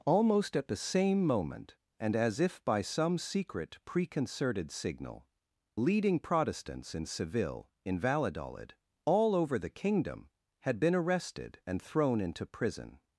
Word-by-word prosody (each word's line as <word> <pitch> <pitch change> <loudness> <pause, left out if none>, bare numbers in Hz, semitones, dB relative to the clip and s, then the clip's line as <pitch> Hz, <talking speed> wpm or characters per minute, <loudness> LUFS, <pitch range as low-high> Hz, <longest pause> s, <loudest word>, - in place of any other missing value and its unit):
Almost 205 -1 +5
at 145 - 0
the - - -2
same 195 0 +3
moment, 75 - -1 0.2
and 110 0 0
as 115 +2 +2
if 180 +1 +1
by 105 -1 +3
some 165 - +1
secret 190 +3 -4
preconcerted 130 - -2
signal, 65 -3 -7 0.5
leading 195 - +4
Protestants 150 - -2
in 80 0 -4
Seville, 80 +1 -3 0.2
in 95 -1 -2
Valladolid, - - -2 0.3
all 215 +1 +5
over 165 -6 +2
the - - -6
kingdom, 195 -5 -2 0.3
had - - -1
been 165 +3 +5
arrested 180 0 -1
and 90 -1 -3
thrown 135 -8 +2
into 85 -4 -5
prison. - - -5
155 Hz, 135 wpm, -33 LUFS, -, 0.5 s, Almost